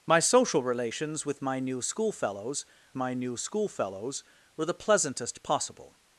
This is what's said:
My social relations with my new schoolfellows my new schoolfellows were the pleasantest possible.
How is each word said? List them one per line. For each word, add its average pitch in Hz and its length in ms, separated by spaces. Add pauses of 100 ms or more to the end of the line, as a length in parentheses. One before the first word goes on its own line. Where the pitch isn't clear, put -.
My 160 120
social 165 440
relations 127 600
with 143 160
my 131 180
new 131 220
schoolfellows 127 840 (300)
my 127 180
new 123 220
schoolfellows 120 880 (320)
were 160 100
the 165 80
pleasantest 147 720
possible. - 560 (180)